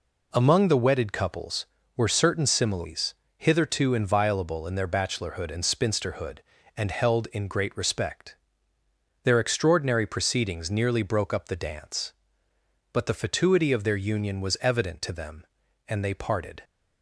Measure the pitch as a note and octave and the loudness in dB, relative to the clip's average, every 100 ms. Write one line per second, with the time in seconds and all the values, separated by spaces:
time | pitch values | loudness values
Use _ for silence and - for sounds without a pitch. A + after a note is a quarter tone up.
0 | _ _ _ B2 B2+ F3 G3 C#3 B2 C3+ | _ _ _ 4 6 6 6 4 4 2
1 | G#2+ - F#2 E2+ D2 - - _ _ - | 0 -2 -4 -4 -8 -10 -10 _ _ -2
2 | A2 - E3 D#3+ C3+ - A#2 F#2+ E2 - | 0 4 2 4 0 2 0 0 -6 -6
3 | - - _ _ - D#3+ D#3 - C3+ A#2+ | -6 -8 _ _ 2 2 2 2 2 2
4 | G2 G#2 G#2+ G2+ E2+ E2 E2 F#2+ F#2+ G2 | 2 2 2 0 -2 -6 -4 -4 -2 -2
5 | F#2+ - E2+ - E2 E2 - - A#2 G2+ | -2 -4 -8 -6 -8 -4 -4 0 -2 -2
6 | F#2 - D#2 C#2+ _ _ _ - G#2 - | -6 -8 -10 -12 _ _ _ -6 -6 0
7 | A#2+ A#2 G#2+ G#2 G2+ G2+ G2 - F2+ - | 2 2 -2 -6 -4 -4 -4 -4 -4 -2
8 | F2+ - - - _ _ _ _ _ _ | -6 -6 -20 -20 _ _ _ _ _ _
9 | _ _ C3 A#2+ A2 - D#3 E3+ C3+ A#2 | _ _ 2 2 2 2 4 4 2 0
10 | G#2+ - - B2+ G#2+ E2 D#2+ G#2+ A#2+ A#2 | 0 -2 -2 0 -2 -4 -2 0 2 0
11 | G2 G#2+ G2+ - - F#2 D#2 D2+ - - | 0 0 0 -4 -4 -6 -6 -8 -10 -8
12 | - _ _ _ _ _ _ _ _ B2 | -8 _ _ _ _ _ _ _ _ -4
13 | - A2 - - F3+ F#3 D#3 A#2+ G#2+ G2+ | -2 -4 -4 0 4 4 4 2 2 0
14 | G2 G#2+ G#2 F#2+ F#2+ - B2+ A#2+ F#2+ E2 | 0 -2 -2 -2 -4 0 0 0 -2 -6
15 | - E2+ D2+ D#2 - _ _ _ - G#2 | -8 -8 -10 -14 -20 _ _ _ -6 -4
16 | G2 G2 - G2+ - - - _ _ _ | -2 -4 -2 -4 -4 -16 -20 _ _ _